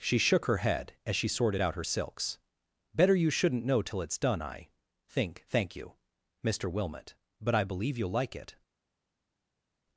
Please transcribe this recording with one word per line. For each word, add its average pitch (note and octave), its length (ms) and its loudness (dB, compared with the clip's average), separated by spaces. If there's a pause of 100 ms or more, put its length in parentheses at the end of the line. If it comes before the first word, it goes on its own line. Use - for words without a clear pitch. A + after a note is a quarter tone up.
She - 140 2
shook - 280 4
her A2+ 120 2
head F#2 360 0 (120)
as G#2+ 100 -2
she - 120 -2
sorted G#2 340 2
out F2+ 160 0
her E2+ 80 -4
silks.' - 560 -6 (580)
Better F#3+ 200 6
you E3 160 4
shouldn't B2 340 2
know B2 160 4
till F#2 220 -4
it's - 160 -6
done, G#2 240 0
I - 260 -10 (380)
think, F#2+ 400 -4
thank G#2+ 280 -2
you, - 200 -12 (480)
Mister G#2+ 260 -2
Wilmot. E2+ 460 -4 (260)
But A2+ 140 0
I G#2+ 80 4
believe G2 340 -2
you'll G2 140 -2
like A#2+ 240 -2
it." - 220 -14 (1400)